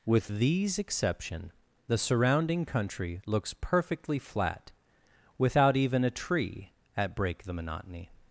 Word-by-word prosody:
With 115 -1 +3
these 165 - +1
exception 205 - -3 0.3
the 115 -1 +2
surrounding 150 +9 +3
country 95 - -4
looks 105 0 -2
perfectly 170 -5 0
flat, 105 - -4 0.7
without 135 +1 +6
even 130 -1 +3
a 125 - +2
tree 120 - -3 0.2
at 100 -2 -1
break 95 -1 -3
the 90 - -7
monotony. 85 +1 -9
120 Hz, 125 wpm, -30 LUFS, 95-145 Hz, 0.7 s, without